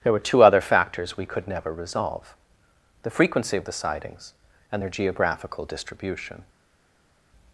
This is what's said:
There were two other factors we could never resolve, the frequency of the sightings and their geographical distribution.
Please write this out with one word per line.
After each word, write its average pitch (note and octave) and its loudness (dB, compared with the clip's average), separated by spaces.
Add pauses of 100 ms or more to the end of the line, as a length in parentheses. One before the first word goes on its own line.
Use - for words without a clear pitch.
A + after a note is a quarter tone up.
There A#2 2
were G#2+ 0
two B2+ 4
other G2 10
factors F2+ 0
we F#2+ -8
could - -8
never F#2 -6
resolve, E2+ -8 (680)
the A2+ -6
frequency D#3 0
of F#2 -4
the - -10
sightings - -8 (400)
and G#2 -4
their F#2+ -6
geographical F#2 -4
distribution. - -10 (1080)